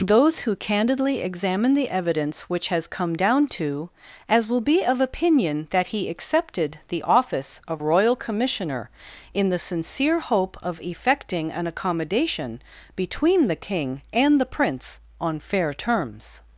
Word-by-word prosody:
Those 235 +12 +5
who 220 -4 -1
candidly 260 +7 +1
examine 190 +8 +1
the 280 -3 +1
evidence 165 -5 -2
which 175 -1 -1
has 170 -2 -1
come 175 -3 -3
down 235 - +4
to 155 +1 -4 0.4
as 225 0 +4
will 245 +1 +1
be 310 - +3
of 255 +1 +2
opinion 260 - +2
that 185 -1 +2
he 210 -3 -3
accepted 175 - -2
the 170 -2 -3
office 245 - +1
of 160 -2 -5
royal 185 +11 +4
Commissioner 210 - -2 0.4
in 195 0 +2
the 180 -1 0
sincere 270 - -1
hope 190 -9 0
of 175 -1 -5
effecting 175 - -1
an 170 +1 -4
accommodation 170 - -2 0.3
between 305 - +2
the 165 - 0
King 140 -9 -4
and 285 +5 +5
the 260 - +1
Prince 135 - -2 0.2
on 160 -2 -3
fair 175 -6 -1
terms. 115 - -3
190 Hz, 150 wpm, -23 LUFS, 165-255 Hz, 0.4 s, Those